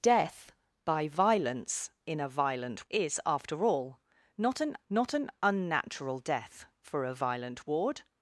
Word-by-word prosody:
Death 240 0 +4 0.3
by 155 -2 +1
violence 175 - +2 0.2
in 160 -1 -2
a 140 - -1
violent 130 -3 -1
is 150 - +1
after 155 +7 0
all 130 - +1 0.4
not 250 +7 +1
an 300 -2 -1
not 235 +7 +2
an 290 -1 0
unnatural 160 -9 +1
death 125 - -4 0.2
for 145 -3 -2
a 130 0 -4
violent 125 -2 -3
ward. 165 - 0
150 Hz, 140 wpm, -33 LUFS, 130-210 Hz, 0.4 s, Death